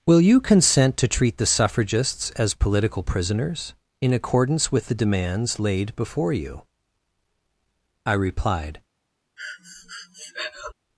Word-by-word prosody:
"Will 170 0 +8
you 230 +9 +7
consent 140 - +5
to 130 - +2
treat 120 -4 0
the - - -2
suffragists 115 +3 +1
as 105 -4 -1
political 105 -1 -1
prisoners, 105 - -4 0.3
in 130 -1 +1
accordance 130 +5 0
with 135 - -1
the 125 - -3
demands 105 +1 -2
laid 100 +1 -3
before 115 -3 -3
you?" - - -8 1.4
I - - +1
replied. 90 -5 -3
115 Hz, 110 wpm, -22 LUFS, 100-130 Hz, 1.4 s, Will